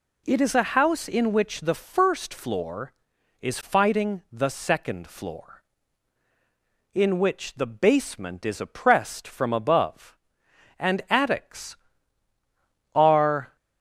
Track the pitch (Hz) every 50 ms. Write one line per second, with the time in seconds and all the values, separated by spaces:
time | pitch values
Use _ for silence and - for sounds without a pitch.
0 | _ _ _ _ _ - 254 247 277 226 - 247 208 - - 262 285 330 330 -
1 | - - - 233 233 226 202 214 208 - - - 160 160 156 - - - - 359
2 | 370 381 339 - - - - - - 127 107 92 85 80 85 98 127 135 _ _
3 | _ _ _ _ _ _ _ _ - 127 123 - - - - 190 202 208 220 214
4 | 208 208 202 180 _ _ 120 110 135 135 - - - - 170 151 _ - 104 87
5 | 85 - - - 104 87 80 80 - - - - _ _ _ _ _ _ _ _
6 | _ _ _ _ _ _ _ _ _ _ _ _ _ _ _ _ _ _ _ 180
7 | 202 196 190 175 196 190 - - - - - - 135 117 113 - - 208 277 277
8 | - - - - 95 90 90 90 - 110 101 - - - _ - - 254 240 151
9 | 104 - - - - - - - 135 117 117 113 110 135 165 156 101 78 - _
10 | - - _ _ _ _ _ _ _ _ _ _ _ _ _ _ - 185 190 190
11 | - _ 214 254 277 247 202 - _ _ - - - - - _ _ _ _ _
12 | _ _ _ _ _ _ _ _ _ _ _ _ _ _ _ _ _ _ _ 147
13 | 156 156 156 151 151 151 147 143 127 - _ _ _ _ _ _